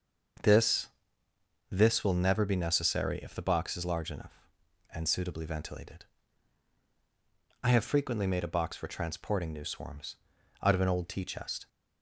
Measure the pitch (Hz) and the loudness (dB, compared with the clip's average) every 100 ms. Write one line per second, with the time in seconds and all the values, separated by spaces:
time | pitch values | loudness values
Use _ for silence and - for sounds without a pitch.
0 | _ _ _ - 110 104 - - - _ | _ _ _ 0 6 6 6 -2 -6 _
1 | _ _ _ _ _ _ _ 92 113 - | _ _ _ _ _ _ _ 4 4 4
2 | 101 90 92 95 101 92 85 - 82 85 | 2 4 4 2 2 0 0 0 0 0
3 | 82 80 - - 87 85 - 90 87 82 | -2 -4 -6 -4 0 0 0 -6 -2 -2
4 | 80 76 - - _ _ _ _ _ 82 | -4 -10 -12 -18 _ _ _ _ _ -6
5 | 82 - 87 82 80 78 - - - - | -4 -2 -4 -6 -6 -6 -6 -10 -12 -16
6 | - _ _ _ _ _ _ _ _ _ | -20 _ _ _ _ _ _ _ _ _
7 | _ _ _ _ _ _ 120 123 - 143 | _ _ _ _ _ _ 4 4 4 0
8 | 143 110 98 90 85 87 82 - 80 - | 0 0 2 0 0 -2 -2 -6 -10 -6
9 | 82 - - 101 82 76 73 - 73 73 | -6 -6 -4 -2 -2 -6 -8 -10 -10 -10
10 | - - _ _ _ _ 98 92 92 90 | -14 -16 _ _ _ _ 2 4 2 2
11 | 85 - 90 - - - - _ _ _ | -2 -6 -6 -8 -10 -12 -14 _ _ _